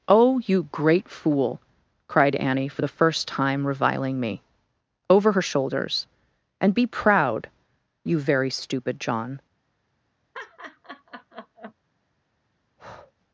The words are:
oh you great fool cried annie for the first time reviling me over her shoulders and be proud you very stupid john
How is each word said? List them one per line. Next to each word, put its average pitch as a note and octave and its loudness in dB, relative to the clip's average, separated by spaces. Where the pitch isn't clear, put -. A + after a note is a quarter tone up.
oh A#3+ 6
you F#3+ 2
great D#3 2
fool C#3 -2
cried C#3+ 2
annie C3+ -2
for C#3+ -6
the C#3 -2
first - -2
time C#3 -2
reviling C3 -2
me A2+ -4
over G3+ 6
her F#3+ 0
shoulders - -4
and F#3+ 2
be B3 2
proud D#3+ 0
you E3 0
very C3+ 0
stupid C3 -6
john B2 -6